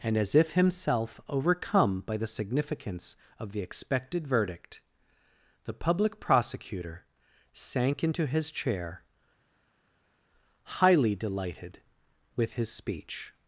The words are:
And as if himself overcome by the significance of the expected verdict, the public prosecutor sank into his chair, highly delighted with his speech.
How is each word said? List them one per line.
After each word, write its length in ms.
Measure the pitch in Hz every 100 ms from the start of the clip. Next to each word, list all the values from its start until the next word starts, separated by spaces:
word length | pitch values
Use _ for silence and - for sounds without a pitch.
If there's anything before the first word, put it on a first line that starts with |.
And 140 | 113 110
as 160 | 104
if 200 | 147 165
himself 680 | 185 185 - - 120 113 - -
overcome 720 | 143 151 175 - 202 117 95
by 160 | - 110
the 100 | 107
significance 880 | - 101 131 147 151 113 87 - - _ _
of 120 | 110
the 100 | 104
expected 640 | 92 - - 131 127 175 147
verdict, 540 | 127 95 85 - - _ _ _ _ _ _ _ _
the 80 | -
public 460 | - 165 175 208 -
prosecutor 840 | - 131 - - - 95 82 85 _ _ _ _ _
sank 500 | - - 131 127 147
into 220 | 165 160
his 240 | 147 156 156
chair, 540 | - 135 95 85 85 _ _ _ _ _ _ _ _ _ _ _ _ _ _ _ _
highly 520 | - - 185 175 113
delighted 640 | 101 107 98 92 85 92 - _ _ _ _ _
with 180 | - 113
his 180 | - 113
speech. 600 | - - 113 - - - _